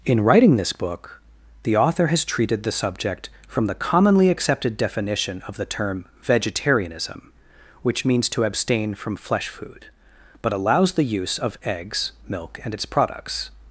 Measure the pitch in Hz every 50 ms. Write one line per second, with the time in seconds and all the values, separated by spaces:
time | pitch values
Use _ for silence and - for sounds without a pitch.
0 | _ - 127 113 101 110 139 226 262 214 139 104 87 - - - 98 87 87 -
1 | - - - - _ - - _ _ - - - - 117 107 107 120 156 165 -
2 | 175 147 165 160 - - - - 117 104 117 101 107 110 - - - 98 92 -
3 | - 101 90 - - - - - - - - 131 113 101 95 - - - - 175
4 | 196 208 196 190 190 185 170 - - - 139 - - 127 110 - 117 98 - 113
5 | 101 104 107 - - - 92 95 - - 98 - 101 - - - 107 101 95 95
6 | 92 - _ _ - - 123 117 104 113 - - - 147 135 117 95 82 82 82
7 | - - - - - - _ - _ - - - - - - - - 127 113 -
8 | - 131 127 120 113 - - 123 113 107 98 - - - 123 110 107 107 101 -
9 | - 113 104 - - - 117 101 - - - - - - - - - - _ _
10 | _ _ _ - - - - - - 110 104 98 98 107 123 170 190 180 - -
11 | 151 120 107 98 92 - - - 139 117 - - - 117 98 85 87 104 - -
12 | - - - - - - 101 87 82 - - - - 117 107 101 - - - 139
13 | 123 - - - - - - - - - - - - -